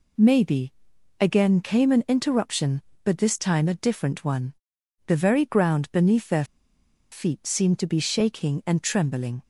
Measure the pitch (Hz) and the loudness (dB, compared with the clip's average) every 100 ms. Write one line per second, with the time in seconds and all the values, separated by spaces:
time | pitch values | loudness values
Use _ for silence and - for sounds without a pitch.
0 | _ - 220 269 190 139 131 _ - - | _ 4 4 6 2 -2 -4 _ -20 -20
1 | - _ 196 202 196 190 - 220 269 254 | -20 _ 0 2 4 2 2 2 4 2
2 | - 254 294 247 - - 143 135 - - | 2 -2 0 -2 -2 -4 -4 -4 -8 -6
3 | - 170 220 - 190 160 160 180 240 220 | -4 0 -2 -2 -2 0 0 0 -4 -2
4 | 143 - 147 135 127 _ _ _ _ _ | -4 -4 -4 -4 -6 _ _ _ _ _
5 | - 160 185 262 302 214 170 156 143 180 | -4 0 2 0 0 0 2 0 -2 0
6 | 180 226 - 160 143 _ _ _ _ _ | 2 2 0 -4 -4 _ _ _ _ _
7 | _ - - 139 - - 185 180 180 160 | _ -8 -6 -6 -8 -2 0 0 -2 -4
8 | - - 220 - 151 143 - 170 - 208 | -2 -2 -2 -2 -6 -4 -2 -2 -2 -2
9 | 147 127 123 123 | -2 -4 -8 -8